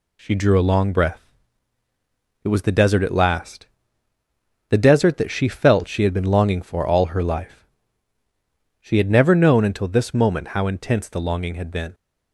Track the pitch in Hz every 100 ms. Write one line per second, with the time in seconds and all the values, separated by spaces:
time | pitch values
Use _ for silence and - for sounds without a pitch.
0 | _ _ - 101 101 95 92 95 98 90
1 | 82 - _ _ _ _ _ _ _ _
2 | _ _ _ _ 104 104 - 98 104 101
3 | 95 90 90 85 - - _ _ _ _
4 | _ _ _ _ _ _ _ 107 127 147
5 | 180 - 104 - 123 - 147 101 - -
6 | 101 92 92 101 104 92 - 87 - 87
7 | 87 92 87 82 92 - _ _ _ _
8 | _ _ _ _ _ _ _ _ - 107
9 | 98 110 139 180 165 120 104 95 95 110
10 | - 120 113 82 69 101 98 95 - 113
11 | - 90 85 87 87 85 85 85 82 90
12 | _ _ _